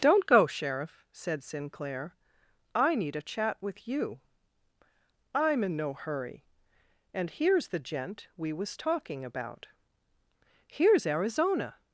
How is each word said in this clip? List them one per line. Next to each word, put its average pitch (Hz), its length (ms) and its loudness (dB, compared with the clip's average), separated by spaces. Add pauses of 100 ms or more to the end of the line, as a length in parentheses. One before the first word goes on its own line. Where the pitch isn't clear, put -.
"Don't 370 240 6
go 226 220 8
sheriff," 143 640 -8
said 156 320 -6
Sinclair. 143 720 -8 (580)
"I 294 220 2
need 151 200 -2
a 151 60 -4
chat 220 400 -4
with 196 260 -8
you." 226 320 -4 (1160)
"I'm 294 280 2
in 180 140 0
no 151 160 -2
hurry. 139 500 -6 (720)
And 175 160 -2
here's 349 380 2
the 175 100 -4
gent 147 580 -6
we 160 160 -4
was 175 240 -6
talking 294 480 -4
about. 120 440 -8 (1000)
Here's 381 400 4
Arizona!" 208 680 0 (180)